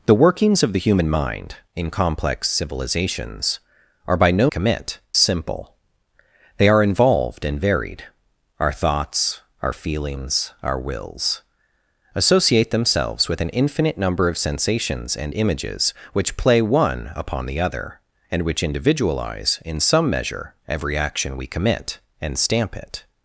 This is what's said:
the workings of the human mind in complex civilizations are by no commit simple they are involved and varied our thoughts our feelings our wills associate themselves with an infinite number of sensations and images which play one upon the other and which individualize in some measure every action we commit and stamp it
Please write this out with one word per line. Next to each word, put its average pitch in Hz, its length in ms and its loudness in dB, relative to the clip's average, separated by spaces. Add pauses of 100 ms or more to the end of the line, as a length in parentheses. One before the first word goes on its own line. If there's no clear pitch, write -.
the 110 80 10
workings 180 480 4
of 110 100 0
the 98 60 2
human 90 320 2
mind 58 460 -4 (180)
in 82 160 -4
complex 80 580 -2
civilizations 65 1080 -4 (480)
are 90 100 2
by 87 140 6
no 104 180 4
commit - 540 -2 (140)
simple - 640 -2 (800)
they 101 100 6
are 107 160 6
involved 98 640 2
and 73 120 -2
varied 76 460 -2 (560)
our 73 140 0
thoughts - 680 -2 (220)
our 64 100 -2
feelings 71 800 -4 (100)
our 65 160 -2
wills 58 680 -6 (680)
associate 180 580 4
themselves 69 580 0
with 82 100 -2
an 85 80 0
infinite 147 480 0
number 92 320 2
of 85 80 0
sensations 82 800 -2
and 73 180 -6
images 71 600 0 (180)
which - 260 -2
play 120 220 4
one 104 540 0
upon - 320 -6
the 69 140 -4
other 85 400 -4 (320)
and 87 100 0
which 80 220 -2
individualize 71 1000 -2
in 80 160 -6
some 160 300 2
measure - 460 -4 (120)
every 73 300 -4
action 71 400 -4
we 65 80 -8
commit - 540 -2 (200)
and 73 160 -6
stamp 110 400 0
it - 300 -14 (180)